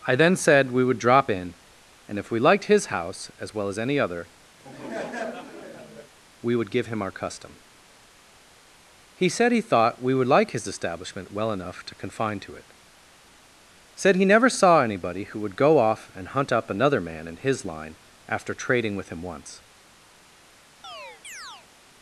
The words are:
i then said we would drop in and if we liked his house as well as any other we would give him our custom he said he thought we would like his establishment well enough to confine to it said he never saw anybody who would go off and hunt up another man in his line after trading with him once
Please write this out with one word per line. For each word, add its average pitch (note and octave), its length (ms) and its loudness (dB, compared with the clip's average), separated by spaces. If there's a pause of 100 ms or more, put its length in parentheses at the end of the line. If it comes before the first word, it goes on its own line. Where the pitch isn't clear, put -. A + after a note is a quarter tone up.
i B2+ 80 4
then D#3+ 200 6
said C#3 360 4
we B2+ 120 4
would B2 140 2
drop B2 340 4
in F2+ 260 -4 (520)
and G#2 100 -8
if G2 140 -8
we A#2 80 -2
liked E3 260 4
his G#3 200 4
house F#2 520 -8
as F#2+ 160 -12
well G#2 140 -4
as G2 100 -4
any C3 220 -2
other F2 300 -4 (2000)
we A#2+ 160 -2
would A2+ 140 -4
give A#2+ 160 -2
him A2+ 160 -6
our F#2+ 80 -4
custom - 480 -10 (1600)
he F#3 140 0
said A#3+ 240 2
he A#3 80 2
thought A#2+ 420 2
we C3 120 2
would C3 140 2
like G3 240 4
his A#2 140 -6
establishment F2+ 640 -8
well G#2+ 220 -2
enough F2+ 320 -8
to - 100 -16
confine G#2 460 -6
to - 140 -16
it - 180 -20 (1300)
said F#3+ 160 4
he F#3+ 120 4
never A3+ 240 6
saw E3+ 320 6
anybody F#2+ 420 -4
who - 160 -10
would G2+ 160 -8
go D3 220 6
off A2 360 2
and F#2 140 -12
hunt C3+ 240 -2
up A#2 160 0
another A#2+ 320 2
man D#2+ 260 -10
in E2 120 -12
his C3 260 -4
line D#2 320 -12 (320)
after A2 260 -6
trading A2+ 400 -2
with G2 140 -8
him E2+ 140 -10
once E2 400 -14 (2500)